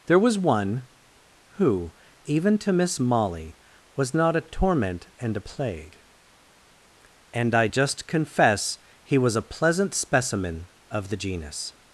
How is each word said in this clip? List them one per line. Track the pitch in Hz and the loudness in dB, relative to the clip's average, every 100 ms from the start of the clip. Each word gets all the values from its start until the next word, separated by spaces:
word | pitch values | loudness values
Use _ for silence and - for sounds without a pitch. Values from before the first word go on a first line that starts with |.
There | - 175 | 6 4
was | 240 208 | 6 2
one, | 175 107 98 120 127 _ _ _ _ _ _ - | 2 2 0 -4 -8 _ _ _ _ _ _ 0
who, | 175 95 85 - - - | 2 2 -4 -12 -20 -20
even | - 151 196 214 | -4 0 2 0
to | 208 | 2
Miss | 175 175 - | 0 0 0
Molly, | 123 120 101 82 80 - - - _ | 0 2 0 -4 -12 -16 -20 -20 _
was | - 131 | -4 -2
not | 160 165 | 2 2
a | 160 | 0
torment | - - 190 165 98 90 - - | -4 -2 0 2 0 -4 -12 -8
and | 120 | -6
a | 101 | -6
plague; | - - 131 80 - - _ _ _ _ _ _ _ _ _ _ - _ _ | -8 -6 -6 -6 -14 -20 _ _ _ _ _ _ _ _ _ _ -20 _ _
and | 117 117 | -2 2
I | 117 | 2
just | 110 123 139 - - | 2 2 0 -2 -4
confess | 160 151 - 139 101 - - - - | -4 -2 4 4 4 -2 -8 -16 -20
he | - 139 | 0 2
was | 127 110 | 4 0
a | |
pleasant | - - 160 170 196 | -4 -2 0 2 -2
specimen | - - 135 123 104 92 82 85 _ _ | -4 0 0 0 -4 -4 -6 -12 _ _
of | 107 95 | -8 -6
the | |
genus. | 104 98 90 76 - - - _ | -6 -6 -8 -10 -12 -12 -14 _